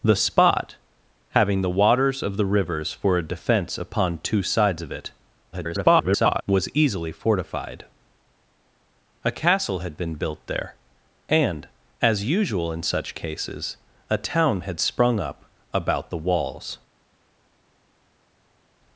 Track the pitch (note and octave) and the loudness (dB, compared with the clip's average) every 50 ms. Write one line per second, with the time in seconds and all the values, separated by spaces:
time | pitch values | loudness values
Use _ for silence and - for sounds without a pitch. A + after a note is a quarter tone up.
0 | - A2 G#2+ - - - - - F#3 F3+ - - - - - _ _ _ _ _ | 4 4 4 4 2 2 4 4 4 4 2 0 -4 -8 -14 _ _ _ _ _
1 | _ _ _ _ _ _ - A#2+ G#2 G2 G2+ F#2+ F#2+ F2+ F2+ F#2 G2+ G#2+ A#2+ B2+ | _ _ _ _ _ _ 2 4 4 4 2 0 0 0 2 4 4 4 4 2
2 | C3+ C#3 B2+ - - G#2 G2 G2 G2+ F#2+ G2+ G2+ F#2 E2+ E2 D#2 D#2 - - - | 2 -2 -2 -4 -6 -4 -2 0 0 2 2 2 2 0 -4 -4 -4 -6 -8 -2
3 | - G2 F2+ F2 E2 D#2 F2 - - - A#2 G#2 F2 - - - F2+ - - A2 | 0 0 0 0 0 -4 -8 -6 0 0 0 0 0 -4 -8 -10 -10 -4 -2 0
4 | F#2+ F2+ E2+ D#2 - - - G2+ F#2 - - A2+ G#2+ G2+ F2 D#2+ E2+ C#2+ D2 C#2+ | 0 0 0 -4 -4 -2 -2 0 0 0 0 2 2 0 0 -4 -8 -8 -10 -10
5 | - - - _ _ _ _ _ _ _ - F#2 D#2+ E2+ E2+ G2 F2+ E3 E3+ E3 | -10 -14 -18 _ _ _ _ _ _ _ -10 -6 -6 -4 -4 2 2 4 4 4
6 | C#2+ F2 G2+ - A2+ - - - - - G2 F#2+ F2+ - - D3 D#3 C3+ G2+ F2+ | 4 2 2 4 2 2 2 0 0 2 2 2 2 0 0 2 2 2 2 -2
7 | E2 E2 F#2 - - A2+ G#2+ F#2 E2+ - - D2+ C2+ C2+ B1+ - - - _ _ | -4 -6 -8 -2 0 0 0 0 0 -4 -6 -6 -6 -6 -12 -14 -16 -20 _ _
8 | _ _ _ _ _ _ _ _ _ _ _ _ _ _ _ _ _ _ _ _ | _ _ _ _ _ _ _ _ _ _ _ _ _ _ _ _ _ _ _ _
9 | _ _ _ _ _ B2 - - - E3+ F#3 G3 - - G2 E2+ E2+ F2 D2+ - | _ _ _ _ _ -4 -4 0 0 2 2 2 0 -4 -4 -2 -4 -6 -4 -4
10 | F2 E2 D#2+ D2+ F2 D#2+ D#2 - _ - E2 - - - - _ _ _ _ _ | -4 -4 -2 -2 -4 -4 -4 -6 _ -6 -4 -4 -4 -6 -12 _ _ _ _ _
11 | _ _ _ _ _ - D3+ D#3+ D3 G2+ E2 D2 C#2+ - _ _ _ _ _ _ | _ _ _ _ _ 0 2 2 2 2 -2 -4 -10 -14 _ _ _ _ _ _
12 | - A#2 A2 G2 G2+ A#2 E3 G#3 G#3 C#3 A2 F2+ E2+ E2 D#2+ E2 D#2+ - - D#2+ | 2 2 2 2 0 0 0 0 0 0 0 0 0 0 -2 -4 -4 -2 -2 -2
13 | D#2 - - - - D#2+ D#2 - - - D#2 D#2+ D#2+ - - _ _ _ _ _ | -4 -4 -10 -8 -6 -6 -6 -6 -6 -8 -6 -8 -8 -8 -10 _ _ _ _ _
14 | _ _ A2 G#2 - - - E3+ E3 C#3+ G#2+ F#2 E2 G2 F2 - - - - - | _ _ -4 -2 -2 -2 0 2 2 2 2 0 -2 -4 -4 -4 -4 -4 2 2
15 | A#2+ B2 A#2+ G2+ D#2 C#2 C2+ _ - _ _ _ _ _ - F#2+ E2+ F2 D#2 C#2+ | 2 2 2 0 -2 -4 -6 _ -18 _ _ _ _ _ -4 -2 0 0 -2 -2
16 | - - F2 E2 D#2 F2+ F2+ E2+ C#2+ C2 C2 D2 - - - - _ _ _ _ | -2 -4 -6 -4 0 0 0 0 0 -2 -6 -10 -12 -12 -14 -14 _ _ _ _
17 | _ _ _ _ _ _ _ _ _ _ _ _ _ _ _ _ _ _ _ _ | _ _ _ _ _ _ _ _ _ _ _ _ _ _ _ _ _ _ _ _
18 | _ _ _ _ _ _ _ _ _ _ _ _ _ _ _ _ _ _ _ | _ _ _ _ _ _ _ _ _ _ _ _ _ _ _ _ _ _ _